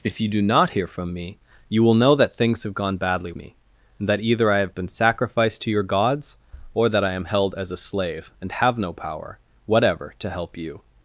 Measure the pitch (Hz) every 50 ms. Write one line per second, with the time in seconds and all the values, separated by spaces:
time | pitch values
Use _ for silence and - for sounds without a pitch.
0 | _ 110 - - 110 107 104 107 101 101 117 147 180 - - 104 90 - - -
1 | 90 87 87 87 85 90 101 _ _ _ _ - _ _ 107 110 113 113 113 113
2 | 120 135 147 143 123 101 - - 120 117 113 - - 107 95 - 101 95 95 92
3 | 95 92 92 90 87 87 82 80 69 67 _ _ _ _ _ _ _ _ _ _
4 | 104 98 104 101 110 113 117 110 113 107 101 101 98 90 - 87 92 87 - -
5 | 113 113 117 - - - _ 117 113 113 - - - 117 107 104 98 92 98 95
6 | 104 123 139 151 143 - - _ _ _ - - - - - 113 117 113 104 101
7 | 98 95 92 92 90 85 107 101 98 98 92 95 95 87 92 - - - - 98
8 | 92 85 80 80 - - _ _ - 92 - - 120 127 120 117 98 87 82 -
9 | - 85 78 78 78 - - _ _ _ _ _ _ - 107 113 123 104 85 -
10 | 71 - - _ - 98 87 90 87 - - 87 80 78 71 - _ _ _ _